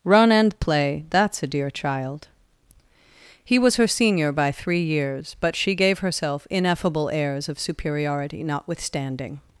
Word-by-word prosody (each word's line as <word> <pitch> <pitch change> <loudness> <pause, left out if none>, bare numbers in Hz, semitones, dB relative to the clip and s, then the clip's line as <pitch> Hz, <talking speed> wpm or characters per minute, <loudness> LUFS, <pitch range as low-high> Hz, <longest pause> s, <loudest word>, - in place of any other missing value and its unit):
Run 215 +4 +7
and 215 -3 +4
play, 145 -2 0
that's 195 -1 +2
a - - -2
dear 140 0 -3
child!" 135 +1 -5 1.2
He 250 0 +4
was 250 -1 +5
her 235 - +5
senior 200 -10 +2
by 145 -1 +1
three 175 +4 -2
years, 150 -3 -3
but 170 -1 0
she 195 -1 +1
gave 190 0 +3
herself 155 -6 -3
ineffable 175 -4 0
airs 145 -2 -2
of 150 -2 -8
superiority 150 -2 -4
notwithstanding. 145 -3 -6
155 Hz, 145 wpm, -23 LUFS, 145-185 Hz, 1.2 s, Run